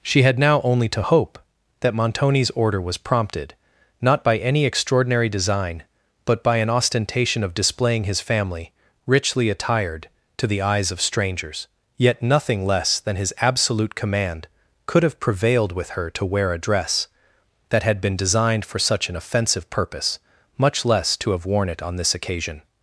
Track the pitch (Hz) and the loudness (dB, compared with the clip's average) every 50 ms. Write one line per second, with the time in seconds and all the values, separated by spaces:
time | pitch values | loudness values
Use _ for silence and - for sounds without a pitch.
0 | _ - - 143 127 131 127 123 143 147 151 139 - 123 123 123 117 107 - 113 | _ 2 4 4 6 6 4 4 4 4 4 2 2 2 2 2 2 0 0 -2
1 | 98 - 165 160 107 - _ - _ _ _ _ _ _ _ _ - 123 107 113 | 2 4 4 4 2 0 _ -20 _ _ _ _ _ _ _ _ -2 -2 0 2
2 | 113 113 110 - 143 139 139 135 123 - - - 113 110 104 95 90 90 87 - | 0 0 0 0 0 2 2 2 0 0 0 0 0 2 0 0 -2 -4 -6 -8
3 | _ - 127 120 110 101 - 80 71 - - _ _ _ _ _ _ _ _ _ | _ 0 0 0 0 -2 -4 -8 -8 -8 -14 _ _ _ _ _ _ _ _ _
4 | 120 127 139 - - 120 113 110 101 123 143 151 147 123 - - - - 135 127 | 2 2 2 4 4 2 2 2 0 0 2 2 2 2 0 -2 -2 2 2 2
5 | 127 123 123 120 117 113 104 98 90 104 101 101 95 85 82 82 - _ _ _ | 2 2 2 2 2 0 0 0 0 0 0 0 -2 -4 -6 -10 -14 _ _ _
6 | _ _ _ _ _ - 120 113 _ 120 117 113 110 113 117 123 - - - 120 | _ _ _ _ _ 0 0 2 _ 2 2 2 2 2 0 0 0 0 -2 -2
7 | 104 - - 127 123 - - 117 104 90 85 107 98 - - - 123 120 117 113 | -2 -2 -2 -2 0 0 0 -2 -4 -2 -2 -2 -2 -2 0 0 0 0 0 0
8 | 101 101 98 - - - 117 107 101 95 87 82 82 - _ _ _ _ _ _ | -2 -2 -4 -4 -2 -2 -2 0 0 -2 -6 -8 -10 -14 _ _ _ _ _ _
9 | _ - 127 139 - - - 131 120 107 98 - - - 117 110 101 87 80 80 | _ 2 2 2 2 0 -2 0 0 0 0 -2 -2 -2 0 0 0 -4 -6 -10
10 | - - _ _ _ _ _ - - 107 104 98 95 101 104 104 98 87 92 87 | -14 -18 _ _ _ _ _ -4 -2 0 0 0 2 2 2 2 0 -2 -2 -4
11 | - - - 113 101 95 90 87 - 78 76 - - _ _ _ _ _ _ - | -4 -2 -2 -2 -2 -2 -4 -6 -8 -10 -12 -14 -14 _ _ _ _ _ _ 2
12 | 123 123 117 - 117 117 139 151 - - 117 98 95 98 98 90 85 - - - | 4 4 4 2 2 2 2 2 2 0 -2 0 2 0 0 0 0 0 -2 -2
13 | _ 107 101 95 101 90 - - - 123 131 - - - 120 107 110 107 - - | _ -4 -4 -2 -4 -4 -2 0 0 0 2 0 -2 0 0 -2 -2 -2 -4 -6
14 | - 104 98 104 98 90 82 80 - _ _ _ _ _ _ _ _ - - 175 | -4 -2 0 0 -2 -2 -6 -8 -14 _ _ _ _ _ _ _ _ 0 2 2
15 | 170 156 - _ - 123 104 90 113 113 127 120 107 92 85 90 85 - - 92 | 2 2 -2 _ -2 -2 0 2 2 2 4 2 2 0 -2 -6 -6 -6 -6 -6
16 | 85 82 _ - 101 90 95 101 98 92 87 85 - 110 104 95 82 - - - | -6 -6 _ -4 -2 0 0 0 0 0 -2 -2 0 0 0 0 0 0 -4 -4
17 | - _ _ _ _ _ _ _ _ _ _ _ _ _ - 110 - 113 107 95 | -4 _ _ _ _ _ _ _ _ _ _ _ _ _ -2 0 2 2 0 0
18 | 95 104 95 90 98 90 95 113 113 113 113 110 98 - - 98 - - 113 98 | 0 -2 0 0 0 0 2 2 2 2 0 0 -4 -4 -4 -4 0 0 0 -2
19 | - - 90 82 - - - 117 117 - - 95 - _ - - 90 - - 71 | -2 -6 -6 -8 -6 -2 -2 0 0 0 -2 -4 -4 _ -4 -4 -4 -4 -6 -6
20 | - - - - _ _ _ _ _ _ _ - 131 143 - - - 120 113 98 | -6 -6 -6 -8 _ _ _ _ _ _ _ 0 0 2 2 0 2 2 2 2
21 | - - - - - 110 95 87 82 92 101 104 98 90 80 - - 87 87 90 | 2 -2 -4 -2 -2 -2 -2 -2 -2 0 0 0 0 0 -4 -6 -6 -6 -6 -2
22 | 85 - - 87 - - 92 85 - - 78 78 _ _ _ _ | -2 -2 -2 -4 -4 -6 -6 -4 -6 -8 -10 -12 _ _ _ _